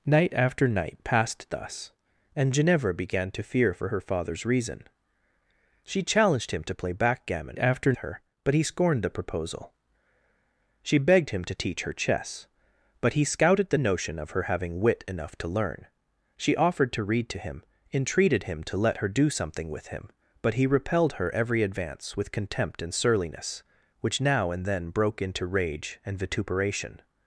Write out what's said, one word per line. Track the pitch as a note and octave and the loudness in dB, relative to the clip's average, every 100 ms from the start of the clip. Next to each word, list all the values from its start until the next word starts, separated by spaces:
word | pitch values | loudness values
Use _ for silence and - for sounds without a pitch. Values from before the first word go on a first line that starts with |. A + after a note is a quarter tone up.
Night | - D3+ F3 | 4 4 4
after | - B2+ - C3 | 2 0 4 2
night | G2+ D#2+ - | 2 -2 -8
passed | - A#2 A2+ - - | 0 2 2 -6 -8
thus, | - - - - _ _ _ _ | -8 -8 -12 -16 _ _ _ _
and | D3+ C3+ | 0 2
Ginevra | C3 D#3+ F3 A2 | 4 4 4 2
began | F2+ F#2+ G2 F#2+ | -2 -2 -2 -2
to | - | -6
fear | - B2+ A#2 | -2 2 2
for | E2+ F#2 | 2 -4
her | G2 | -4
father's | - F#2 E2+ E2 A2+ | -2 -2 -2 -4 0
reason. | B2+ A#2 A#1 - _ _ _ _ _ _ _ _ _ | 0 0 -10 -16 _ _ _ _ _ _ _ _ _
She | - G3 | -4 -4
challenged | F3+ G#3 G#3+ C3 - | 2 4 4 4 0
him | E2+ | -6
to | D#2+ | -4
play | F#2 F2+ | -6 -4
backgammon | F2+ A#2 B2+ - E2+ C2+ - | 0 0 0 -4 -6 -6 -2
after | B2+ B2+ C#3 B2 | 0 2 2 0
her, | - - _ _ | -4 -10 _ _
but | - D3 | 0 2
he | |
scorned | D3+ - F3 C3+ | 0 0 2 2
the | F#2 | 0
proposal. | - - F2 E2 - - _ _ _ _ _ _ _ _ _ _ _ | -4 -4 -4 -4 -8 -14 _ _ _ _ _ _ _ _ _ _ _
She | - D3+ | 0 2
begged | C#3 F#3 C#3+ | 6 4 4
him | F#2+ | -4
to | F2+ | -4
teach | F#2 G2 E2+ | -4 -4 -4
her | D#2+ | -6
chess, | - - - - - - _ _ _ _ _ | -4 0 0 -2 -14 -18 _ _ _ _ _
but | A#2+ | 0
he | D3 | 2
scouted | D3 - D#3+ G3 F#3+ | 0 4 4 4 4
the | - | 2
notion | A2+ F2+ - D#2+ | 2 0 -2 -6
of | D2+ | -4
her | F#2+ | -4
having | F2 F2+ F2 E2+ | 0 -2 -2 2
wit | A2+ - - | 2 2 -6
enough | F2+ D2 - | -8 -8 -8
to | E2+ | -4
learn. | G2+ F#2+ A1 - _ _ _ _ _ | -2 -2 -6 -16 _ _ _ _ _
She | - C#3 | 0 2
offered | E3 - B2+ | 2 2 0
to | - | 0
read | G2+ A#2 A#2 | 0 -2 -2
to | G2 | -8
him, | D#2+ C#2 _ _ _ | -8 -12 _ _ _
entreated | C#3 C3 - F#3+ A2+ | -4 0 2 4 2
him | - D#2 | 0 -6
to | D#2+ F#2+ | -4 0
let | A2 - | 0 0
her | G2+ | -2
do | G#2+ D3 | 2 2
something | - D#2+ - D#2+ | 2 -4 -6 -6
with | D2+ - | -8 -8
him, | - - _ _ _ | -12 -12 _ _ _
but | A#2 | -2
he | A2+ C3 | 2 2
repelled | C3+ - E3+ E3 | 2 2 2 2
her | - F2+ | 0 -2
every | G#2+ A#2 A2+ | 0 0 0
advance | G2+ F#2+ E2 C2+ - - | 0 -2 -6 -8 -8 -6
with | G2+ | -4
contempt | - G2+ - F#2 - | -6 -4 -4 -4 -4
and | E2+ | -6
surliness, | - B2 A2 E2 - - - _ _ _ _ | 0 2 2 0 -8 -12 -12 _ _ _ _
which | A2+ - | -4 0
now | C#3 C#3 F2+ | 2 2 0
and | F2 F#2 | -2 -2
then | F#2+ E2+ | -2 -2
broke | F#2+ G#2+ - | 0 0 0
into | F#2+ F#2 F2+ | -4 -2 0
rage | F#2+ F2 D2+ - - | 0 0 -4 -10 -10
and | - G2 | -8 -6
vituperation. | F#2+ - G2+ F#2 G2+ - - - _ _ | -2 -2 0 0 0 -2 -8 -14 _ _